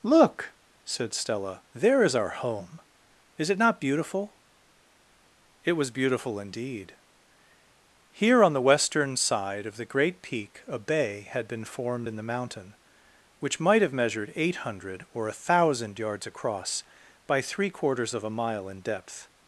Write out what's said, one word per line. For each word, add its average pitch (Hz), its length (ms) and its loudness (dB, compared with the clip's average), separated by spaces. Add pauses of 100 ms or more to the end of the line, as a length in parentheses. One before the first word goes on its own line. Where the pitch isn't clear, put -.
"Look!" 285 520 6 (280)
said - 300 -6
Stella, 98 480 -6 (140)
"there 233 280 4
is 139 120 4
our 104 140 2
home. 107 520 -6 (560)
Is 160 140 -2
it 196 80 0
not 226 200 4
beautiful?" 160 600 -4 (1200)
It 170 100 2
was 143 180 0
beautiful 127 480 -2
indeed. 101 560 -10 (1120)
Here 233 340 6
on 170 100 6
the 135 100 0
western 139 520 4
side 101 520 -2
of 104 100 -10
the 117 80 -8
great 139 380 0
peak - 420 -10
a - 140 -8
bay 107 500 -2
had 117 180 -4
been 113 180 -8
formed 120 440 -6
in 110 80 -6
the 107 80 -8
mountain, 113 540 -8 (640)
which 139 180 -4
might 202 220 6
have 151 120 2
measured 113 440 0
eight 170 260 -2
hundred 95 500 -10
or 113 140 -4
a 107 100 -8
thousand 131 600 2
yards 107 260 -4
across 104 600 -6 (420)
by 135 140 2
three 196 280 -4
quarters 127 460 -2
of 104 80 -4
a 110 80 -6
mile 110 380 -4
in 98 120 -14
depth. - 460 -8 (200)